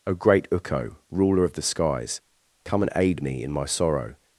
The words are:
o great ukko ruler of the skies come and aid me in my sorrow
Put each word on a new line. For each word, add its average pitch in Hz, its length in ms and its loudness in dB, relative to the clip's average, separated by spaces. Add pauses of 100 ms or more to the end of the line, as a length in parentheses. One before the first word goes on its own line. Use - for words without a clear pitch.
o 95 80 0
great 98 360 4
ukko 67 460 -4 (140)
ruler 95 320 4
of 85 100 0
the 78 80 -8
skies 69 600 -2 (420)
come 101 200 0
and 98 140 0
aid 90 280 2
me 65 220 -4
in 69 100 -6
my 71 120 -2
sorrow 69 500 -2 (240)